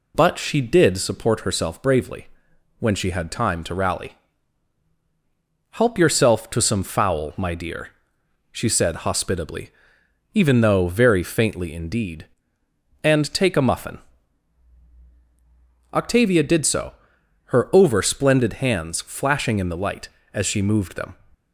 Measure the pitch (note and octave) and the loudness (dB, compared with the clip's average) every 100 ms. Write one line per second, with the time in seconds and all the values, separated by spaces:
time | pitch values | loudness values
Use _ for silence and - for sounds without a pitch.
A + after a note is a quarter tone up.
0 | _ - E3+ - - D3 A#2 F3 C3 F#2 | _ 2 2 0 -4 -4 2 4 4 2
1 | - G2 A#2 G#2+ G2 - E2+ - C3 B2+ | -6 -2 -2 0 -2 -4 -6 -4 0 0
2 | - - - - _ _ _ _ A#2 G2 | 0 -14 -18 -20 _ _ _ _ -2 0
3 | F#2 F2 E2 - A2+ E2+ E2 F2 F#2+ E2+ | -2 -4 -8 -4 -4 -4 -6 -2 -2 -4
4 | - _ _ _ _ _ _ _ _ _ | -10 _ _ _ _ _ _ _ _ _
5 | _ _ _ _ _ _ _ - A#3 A#3 | _ _ _ _ _ _ _ -2 0 4
6 | D#3+ - B2+ A2 - B2 - G#2 F2+ - | 2 4 4 4 0 -2 0 -2 -2 -2
7 | G2+ D#2 D2+ - F2+ E2+ E2+ C#2+ - _ | 0 0 -4 -6 -6 -4 -8 -10 -14 _
8 | _ _ _ _ _ - A#2 - F#2+ D#2+ | _ _ _ _ _ -4 -2 0 0 -2
9 | G2+ F#2 - F2+ D#2 E2+ - _ _ _ | -4 -4 -4 -6 -6 -10 -12 _ _ _
10 | _ _ _ A3 D3+ B2 A2 G2 F2+ F2+ | _ _ _ 2 4 6 4 4 2 4
11 | B2 F#2+ E2+ - A2+ F2 F2 E2 E2 A#2 | 4 4 0 -2 -2 -2 -10 -8 -6 -6
12 | G2+ D#2 - _ _ _ _ _ _ _ | -6 -10 -18 _ _ _ _ _ _ _
13 | D#3 D3+ D3 - F#3+ D#3+ B2+ F2 - - | 2 2 0 0 0 2 0 -2 -6 -16
14 | _ _ _ _ _ _ _ _ _ - | _ _ _ _ _ _ _ _ _ -20
15 | - _ _ _ _ _ _ _ _ - | -20 _ _ _ _ _ _ _ _ -6
16 | - A#3+ A3+ E3+ C#3+ E3 - D2 - - | 0 2 4 2 2 0 0 -4 -6 -16
17 | _ _ _ _ _ B2 - F#3+ F3+ G#2 | _ _ _ _ _ 0 4 6 6 4
18 | - - C#3 C3 A2+ - C3 G2+ D#2+ E2+ | -2 0 2 4 2 -2 -2 -2 -4 -10
19 | - - C#3 C#3+ - G#2+ F2+ E2 G2 - | -10 -6 -4 -2 -2 -2 -2 -4 -6 -8
20 | - _ _ - G2 G#2+ G2 G#2+ F#2 - | -16 _ _ -6 -4 -2 0 0 -2 -8
21 | - - _ _ _ | -12 -14 _ _ _